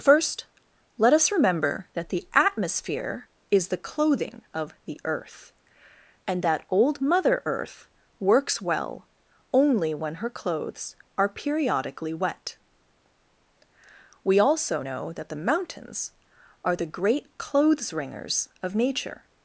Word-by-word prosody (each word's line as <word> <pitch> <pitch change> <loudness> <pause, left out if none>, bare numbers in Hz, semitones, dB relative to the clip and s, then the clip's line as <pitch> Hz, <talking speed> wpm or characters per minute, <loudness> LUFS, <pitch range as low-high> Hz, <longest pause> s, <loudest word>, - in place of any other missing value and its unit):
First, 295 +3 +5 0.5
let 230 +3 +6
us 315 +6 +7
remember 180 - +2
that 170 -1 -5
the 180 - -3
atmosphere 395 0 +1 0.2
is 195 -3 +4
the 185 - -2
clothing 280 - -1
of 155 -1 -4
the - - -8
earth, - - -6 0.7
and 180 -3 -2
that 160 -4 +1
old 265 +9 +3
Mother 370 - +3
Earth - - -5 0.3
works 205 +8 +3
well - - -3 0.4
only 255 - +4
when 155 +1 -5
her 235 +6 -4
clothes - - -5 0.2
are 195 +1 +4
periodically 200 - -2
wet. 160 - -4 1.7
We 195 +1 +5
also 305 +8 +3
know 135 +4 -6
that - - -10
the - - -6
mountains 300 - -3 0.5
are 180 -1 +1
the 170 - -3
great 220 - -1
clothes 290 - +2
wringers 150 -4 -2
of 185 +2 -4
nature. 255 +4 -2
210 Hz, 125 wpm, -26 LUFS, -, 1.7 s, us